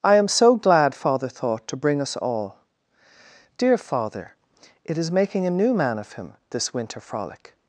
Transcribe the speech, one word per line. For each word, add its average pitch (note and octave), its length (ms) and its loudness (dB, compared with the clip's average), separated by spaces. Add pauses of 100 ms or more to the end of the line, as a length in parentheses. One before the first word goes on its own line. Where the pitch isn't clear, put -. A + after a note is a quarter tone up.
"I G3+ 120 6
am G#3 120 4
so A#3+ 280 4
glad D#3+ 400 4
father C3+ 320 -2
thought A#2 400 -6
to - 80 -8
bring C#3+ 260 0
us - 160 -6
all. G#2+ 400 -6 (1000)
Dear B3 200 2
father, A2 560 -6 (500)
it D#3+ 140 -6
is E3 140 -4
making F#3+ 340 0
a F3+ 60 0
new G#3 240 0
man B2+ 240 -2
of - 140 -14
him, F2+ 200 -14 (160)
this - 220 -6
winter A#2 300 -10
frolic. - 520 -12 (140)